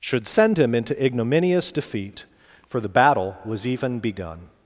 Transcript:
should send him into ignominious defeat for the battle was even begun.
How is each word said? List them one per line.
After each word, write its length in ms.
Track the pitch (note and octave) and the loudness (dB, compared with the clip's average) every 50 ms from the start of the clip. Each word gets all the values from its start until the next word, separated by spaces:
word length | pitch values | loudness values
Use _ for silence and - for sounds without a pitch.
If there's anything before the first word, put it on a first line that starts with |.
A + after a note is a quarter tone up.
should 260 | - - C3+ A#2+ G#2+ | -4 -2 -4 -4 -4
send 320 | - - A3 A3 A3 G#3+ E3 | 0 2 4 4 4 4 2
him 160 | C#3+ A#2 A#2 | 2 2 2
into 260 | A#2 A2+ - C#3+ - C3+ | 0 0 -2 -4 0 0
ignominious 680 | C3 B2 A#2+ A2+ A#2+ C#3+ E3 F3+ F3+ F3+ F3+ E3+ - | 0 0 0 0 2 2 2 2 2 0 0 -2 -2
defeat 540 | - D3+ - - - G#2+ F#2+ G2 G2 - - _ _ _ _ _ - _ _ | -6 -6 -6 -6 -8 -8 -8 -8 -12 -18 -20 _ _ _ _ _ -20 _ _
for 140 | _ - B2 | _ -6 -6
the 80 | G#2+ G2 | -6 2
battle 480 | F#2 B2 B2+ D3 C#3 G#2+ F#2 F#2+ F2+ - - | 4 6 6 6 4 2 -2 -4 -6 -10 -8
was 200 | A2 A2+ G2+ A2 | -8 -8 -4 -2
even 340 | B2 B2+ B2 C3+ B2+ B2 A#2 | -4 -2 -2 -2 -4 -4 -4
begun. 520 | G#2 A2+ G2 F#2+ F2+ E2 D#2+ E2 F2 - _ _ _ | -4 -6 -6 -6 -10 -10 -12 -16 -18 -20 _ _ _